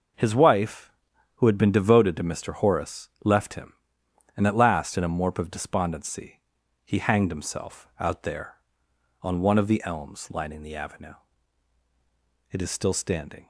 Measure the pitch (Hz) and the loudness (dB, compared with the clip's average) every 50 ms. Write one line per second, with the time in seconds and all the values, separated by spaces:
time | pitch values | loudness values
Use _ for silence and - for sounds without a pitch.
0 | _ _ _ - - 110 107 123 156 160 117 98 107 - - - - _ _ _ | _ _ _ -2 -2 0 4 6 6 6 6 4 0 -4 -6 -16 -20 _ _ _
1 | _ _ _ _ _ _ _ _ 127 117 101 101 110 104 98 107 92 104 117 117 | _ _ _ _ _ _ _ _ 4 4 6 6 4 4 4 4 6 8 6 8
2 | 110 95 80 - 87 85 82 - - - - - - 104 90 78 73 - - - | 6 4 0 -2 -4 -4 -4 -6 -8 -10 -4 0 2 2 2 0 -2 -8 -14 -16
3 | - _ _ _ - 104 101 104 - - - - - - _ _ _ _ _ _ | -18 _ _ _ 2 2 2 2 2 -4 -14 -14 -14 -16 _ _ _ _ _ _
4 | _ _ _ _ _ _ _ - 101 104 101 113 120 117 98 82 78 - - 95 | _ _ _ _ _ _ _ 0 0 2 4 4 4 4 4 2 -2 -4 -4 -4
5 | 87 85 85 87 90 90 - - 87 82 - - - - - 98 87 85 80 73 | -2 -2 -2 0 -2 -2 -2 -4 -8 -8 -8 -12 -10 -4 -2 -2 -2 -2 -4 -8
6 | - - - - - - _ _ _ _ _ _ _ _ _ _ _ _ 98 92 | -10 -12 -12 -12 -14 -16 _ _ _ _ _ _ _ _ _ _ _ _ -6 -2
7 | - - 110 101 101 85 78 76 - - - - - - - - - _ _ - | 0 2 2 2 2 0 -2 -6 -10 -8 -10 -10 -12 -12 -18 -20 -20 _ _ -6
8 | 87 85 85 _ - 85 78 80 - - - _ _ _ _ _ _ _ _ _ | -4 -4 -4 _ -8 -8 -8 -8 -12 -14 -18 _ _ _ _ _ _ _ _ _
9 | _ _ _ _ - 90 90 87 90 101 104 107 101 104 110 104 - - 85 78 | _ _ _ _ -6 -4 -2 0 2 2 2 2 2 0 -2 -2 -2 -6 -8 -8
10 | 71 69 98 - - - 104 82 78 76 76 76 76 76 78 76 73 73 - - | -10 -14 -16 -18 -16 -10 -8 -8 -8 -8 -10 -14 -14 -12 -10 -10 -10 -12 -14 -18
11 | 78 78 78 - _ _ _ _ _ _ _ _ _ _ _ _ _ _ _ _ | -20 -20 -20 -20 _ _ _ _ _ _ _ _ _ _ _ _ _ _ _ _
12 | _ _ _ _ _ _ _ _ _ _ - 98 90 85 - - - 98 92 - | _ _ _ _ _ _ _ _ _ _ -6 -6 -6 -6 -6 -2 -2 -2 -2 -2
13 | - - 92 80 71 - - - - | -2 -4 -4 -4 -4 -12 -16 -18 -20